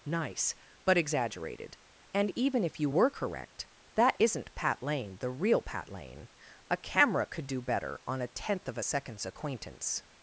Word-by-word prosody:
"Nice, 165 +1 0 0.3
but 185 -1 +6
exaggerated. 120 - -1 0.3
And 200 0 +2
even 255 -3 +2
if 165 - -3
you 150 -1 +2
were 170 - +5
correct, 280 - -7 0.3
that 240 +4 +6
isn't 225 0 +2
Pat - - 0
Lane, 130 -10 -3
the 125 - -2
real 195 - +3
Pat - - -7
Lane. - - -13 0.4
A - - +2
camera 290 - +5
could 160 -5 -8
do 130 -2 -3
better 125 - -2
on 130 0 -3
a 125 - -2
tenth 190 - -4
of - - -7
a - - -3
second's 130 -7 -2
acquaintance!" 130 +6 -4
150 Hz, 170 wpm, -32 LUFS, 125-200 Hz, 0.4 s, but